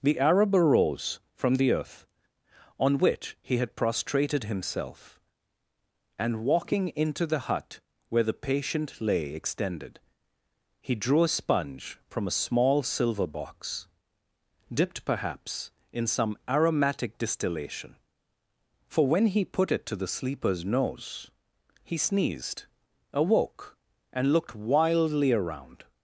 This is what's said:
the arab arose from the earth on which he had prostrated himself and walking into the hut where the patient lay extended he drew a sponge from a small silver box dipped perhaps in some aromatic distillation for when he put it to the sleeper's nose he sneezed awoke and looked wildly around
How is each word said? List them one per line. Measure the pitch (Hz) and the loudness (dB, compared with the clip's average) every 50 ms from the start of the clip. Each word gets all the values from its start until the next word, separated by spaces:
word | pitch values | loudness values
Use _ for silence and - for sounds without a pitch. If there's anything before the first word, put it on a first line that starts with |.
| - | 2
the | 139 151 123 | 2 2 4
arab | 135 151 175 196 214 202 196 | 4 4 6 6 4 4 4
arose | 185 170 151 131 104 90 78 69 - - - - - _ _ _ | 4 6 6 6 6 6 4 0 -4 -6 -10 -10 -12 _ _ _
from | _ - 123 131 | _ 0 0 2
the | 127 135 131 | 4 4 2
earth | 101 78 - - - - - _ _ _ _ _ _ _ _ _ _ - - - _ - | 2 0 -2 -6 -14 -20 -20 _ _ _ _ _ _ _ _ _ _ -20 -20 -20 _ 0
on | 131 139 143 | 2 2 4
which | 139 180 160 - - - - - _ | 4 4 2 2 0 -8 -14 -14 _
he | _ - 127 | _ -2 0
had | 120 127 113 _ | 0 0 -4 _
prostrated | - 127 113 113 - - - - 139 147 135 151 139 117 | 0 0 0 0 -2 -6 -2 0 0 0 0 -2 -2 -2
himself | 104 107 95 90 - - 98 73 64 62 - - - - _ _ _ _ _ _ _ _ _ _ _ _ _ _ _ _ _ _ _ _ | -2 -4 -4 -4 -4 -4 -4 -6 -6 -10 -16 -20 -20 -20 _ _ _ _ _ _ _ _ _ _ _ _ _ _ _ _ _ _ _ _
and | - 110 117 113 110 110 | -6 -4 -4 -4 -2 0
walking | 127 156 170 - - 208 202 190 180 | 2 2 2 2 0 -2 0 -2 -2
into | - - 156 156 147 - 175 | -2 -2 -2 -2 0 -2 -2
the | 151 156 139 - | -2 -2 -4 -2
hut | - 104 80 - _ - - _ _ _ _ _ _ | -2 -4 -4 -4 _ -20 -20 _ _ _ _ _ _
where | 117 117 113 | 2 2 2
the | 110 - | 2 0
patient | _ - 123 135 143 139 - - 151 156 143 - - | _ -2 -2 -2 -2 -2 -2 -2 -2 -4 -4 -6 -2
lay | 113 107 98 87 76 71 73 | 0 2 2 2 0 -2 -6
extended | 80 - - - - 107 95 90 78 69 62 - - _ _ _ _ _ _ _ _ _ _ _ _ _ _ _ _ | -6 -8 -8 -4 -2 -2 -2 -2 -6 -10 -12 -16 -20 _ _ _ _ _ _ _ _ _ _ _ _ _ _ _ _
he | _ - 123 | _ -4 -4
drew | 107 107 117 139 160 170 | -2 0 2 4 4 4
a | |
sponge | 160 - - - - 135 92 80 71 67 67 - - - _ _ | 2 0 -4 0 0 0 0 0 -2 -8 -12 -12 -16 -16 _ _
from | _ - 117 104 | _ -4 -4 -2
a | 92 - | -2 -2
small | - - - 123 120 123 135 139 147 | -4 -2 0 2 2 4 4 2 2
silver | 131 - - - 127 120 110 101 92 | 0 -2 -2 0 0 0 0 0 -2
box | 78 73 76 73 - - _ - - - - - _ _ _ _ _ _ _ _ _ _ _ _ _ _ _ _ _ 123 | -4 -4 -8 -8 -8 -12 _ -12 -10 -10 -10 -12 _ _ _ _ _ _ _ _ _ _ _ _ _ _ _ _ _ -2
dipped | 117 175 180 - - - | -2 -2 -2 -2 -8 -2
perhaps | - 120 101 104 87 73 - _ - - - - - _ _ _ _ - | -2 -2 0 -2 -6 -6 -6 _ -12 -10 -10 -12 -14 _ _ _ _ -6
in | 120 117 | -4 -2
some | 110 - - 117 107 104 - _ - | -2 0 0 0 0 0 -6 _ -2
aromatic | 131 151 160 165 160 147 143 139 139 - 131 104 _ _ | 0 2 2 2 2 2 0 0 0 -2 -6 -8 _ _
distillation | 117 107 - - - 92 85 80 73 67 - - - 64 - _ _ _ _ _ _ _ _ _ _ _ _ _ _ _ _ _ _ _ | -4 -4 -2 -2 -2 -2 -2 -2 -6 -8 -10 -12 -14 -16 -18 _ _ _ _ _ _ _ _ _ _ _ _ _ _ _ _ _ _ _
for | - 165 147 | 0 2 2
when | 131 147 196 226 | 4 4 4 2
he | 214 180 214 185 | 2 2 0 -2
put | - - - 190 - | 0 0 0 0 2
it | 135 98 - | 0 -4 -2
to | - 107 | -6 -6
the | 92 95 87 | -4 -4 -6
sleeper's | - - - 127 139 131 - 104 95 87 85 | -4 -4 -4 -6 -4 0 0 0 0 0 -2
nose | 98 113 131 131 87 - 120 - - - - - - _ _ _ _ _ _ _ _ _ _ _ | -2 0 0 0 -2 -4 -8 -14 -14 -14 -14 -16 -18 _ _ _ _ _ _ _ _ _ _ _
he | - 175 156 | -8 -6 -4
sneezed | - - 202 202 180 113 78 64 - - - - - _ _ _ _ _ _ _ _ _ | -2 0 0 0 0 0 -2 -4 -8 -10 -12 -12 -14 _ _ _ _ _ _ _ _ _
awoke | - 139 160 180 220 190 82 - _ - - - _ _ _ _ _ _ _ _ - | -2 0 2 4 2 2 2 -2 _ -18 -20 -20 _ _ _ _ _ _ _ _ -4
and | 131 127 139 | 0 2 2
looked | 147 165 - - - | 2 2 0 -2 -12
wildly | 107 104 110 135 151 160 165 165 165 165 156 151 147 143 135 120 | -8 -2 0 2 2 2 2 2 2 2 2 0 2 2 4 2
around | 107 92 85 78 71 67 64 - _ - _ _ _ | 2 2 -2 -4 -8 -12 -18 -20 _ -20 _ _ _